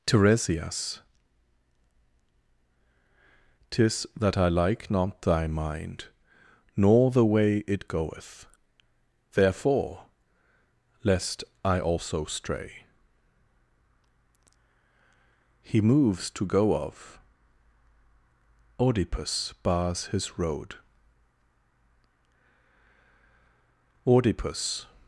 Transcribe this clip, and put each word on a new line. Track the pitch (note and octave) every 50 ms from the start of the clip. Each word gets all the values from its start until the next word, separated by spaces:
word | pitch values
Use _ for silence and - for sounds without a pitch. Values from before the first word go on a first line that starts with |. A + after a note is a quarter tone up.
| _
TiRESIAS. | - - G#2+ G2 G#2 A2 A2+ - - E2 D#2+ E2 E2 - - - - - - _ _ _ _ _ _ _ _ _ _ _ _ _ _ _ _ _ _ _ _ _ _ _ _ _ _ _ _ _ _ _ _ _ _ _ _ _ _ _ _ _ _ _ _ _ _ _ _ _ _ _ _ _ _
'Tis | - - A2+ A2 - - - - _
that | - A2 G2 F2+
I | G2 F2+ F2
like | E2+ F2 F2 F2+ A2+ - - -
not | G#2 F#2 F2+ E2 - _
thy | - F#2+ E2+ D#2+ D#2+
mind, | D#2+ D#2 D#2 D#2 D#2 D2+ D#2 E2+ F2 F#2 - - - _ _ _ _ _ _ _ - _ _ _ _ _
nor | - G2 G2+ A2 A#2+ B2+ C3
the | B2+ C3 A#2
way | G#2+ G#2 G#2+ G#2+ G#2 G#2 G#2 -
It | - G2+ F#2+ - _
goeth. | - E2 D#2+ D2+ - - - - - - - - _ _ _ _ _ _ _ _ _ _ _ _ _ _ _ _
Therefore, | - G#2 G2 F#2+ F#2+ - - C#3 C#3 A#2 - - - - - _ _ _ _ _ _ _ _ _ _ _ _ _ _ _ _ _ _ _
lest | - G#2 F#2+ F2+ - - - - - _ _ _ -
I | F#2+ F#2 F#2
also | - - E2+ E2 - - - D#2 D2+
stray... | - - - - - D2+ G#1 G1+ - - - - _ _ _ _ _ _ _ _ _ _ _ _ _ _ _ _ _ _ _ _ _ _ _ _ _ _ _ _ _ _ _ _ _ _ _ _ _ _ _ _ _ _ _ _ _ _ _ _ _ _ _ _ _ _ _
He | _ - - A2
moves | G2+ A2 C3 D3+ C#3 A2 F#2+ F2 - -
to | _ - G#2
go | F2 - G2 G#2+ G#2 E2
of. | C#2+ C#2+ - - - - - - - _ _ _ _ _ _ _ _ _ _ _ _ _ _ _ _ _ _ _ _ _ _ _ _ _ _ _ _ _ _ _ -
Oedipus | B2 C3 A#2+ G2+ E2+ - - - D2+ - - - - - - _
bars | _ G2 F2 F2 F2 F2 F2 - -
his | - - F#2+ - - - -
road, | F2 D#2+ D2+ C2+ - - - - _ _ _ _ _ _ _ _ _ _ _ _ _ _ _ _ _ _ _ _ _ _ _ _ _ _ _ _ _ _ _ _ _ _ _ _ _ _ _ _ _ _ _ _ _ _ _ _ _ _ _ _ _ _ _ _ _ _ _ _ _ _ _ _ _
Oedipus. | B2+ B2 B2+ B2 A2 F2+ - - D#2+ C#2+ - - - - - - - - - -